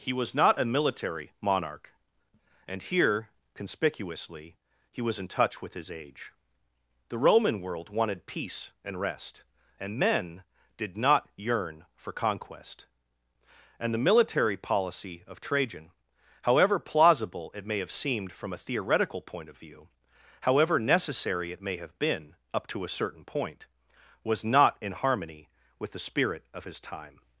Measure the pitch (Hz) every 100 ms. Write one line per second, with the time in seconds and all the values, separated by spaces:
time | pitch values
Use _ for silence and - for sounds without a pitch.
0 | 127 127 120 135 185 208 120 131 151 -
1 | 95 82 73 _ 101 95 80 76 - _
2 | _ _ _ _ _ _ - 95 - 180
3 | 135 107 110 _ _ - 101 - 160 151
4 | 92 80 - 82 80 _ _ _ _ -
5 | 117 104 92 - 113 - 95 90 82 82
6 | 73 67 - _ _ _ _ _ _ _
7 | _ 117 147 220 214 107 90 85 82 104
8 | 110 92 - 175 101 - - _ 101 92
9 | 95 76 - - _ _ _ _ 98 113
10 | 202 160 90 85 _ _ _ - 107 92
11 | 127 147 - - 107 117 87 78 - _
12 | - - 113 101 - 78 - - _ _
13 | _ _ _ _ _ - _ _ 117 113
14 | 139 226 226 143 113 98 - 107 92 -
15 | 95 85 - 95 - 143 127 85 82 _
16 | _ _ _ _ - 131 190 196 - 151
17 | 165 143 104 90 82 104 101 107 90 -
18 | 147 117 92 - 101 90 - 120 98 165
19 | 202 95 - 87 80 76 78 73 80 _
20 | _ _ - - - 135 156 151 113 180
21 | - 131 107 90 85 90 98 87 85 _
22 | 156 98 76 _ _ 107 - 104 90 -
23 | 107 80 76 147 101 - - _ _ _
24 | - _ 110 110 110 131 135 - 104 92
25 | 135 120 80 78 76 _ _ _ 107 -
26 | - 147 120 80 _ 90 92 82 - 82
27 | 76 71 _ _